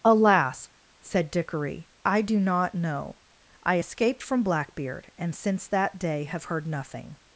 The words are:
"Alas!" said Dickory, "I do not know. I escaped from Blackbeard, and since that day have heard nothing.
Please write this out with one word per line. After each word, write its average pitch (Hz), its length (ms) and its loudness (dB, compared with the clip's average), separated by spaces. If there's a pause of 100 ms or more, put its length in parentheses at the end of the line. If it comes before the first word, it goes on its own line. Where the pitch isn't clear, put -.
"Alas!" 208 640 4 (320)
said 170 300 -2
Dickory, 160 560 -4 (160)
"I 202 180 2
do 214 180 2
not 180 360 2
know. 151 420 -4 (460)
I 175 160 2
escaped 226 460 -2
from 254 220 0
Blackbeard, 151 760 -4
and 170 180 -4
since 190 320 -4
that 190 320 0
day 151 260 -2
have 160 200 -8
heard 160 220 -4
nothing. 143 500 -8 (180)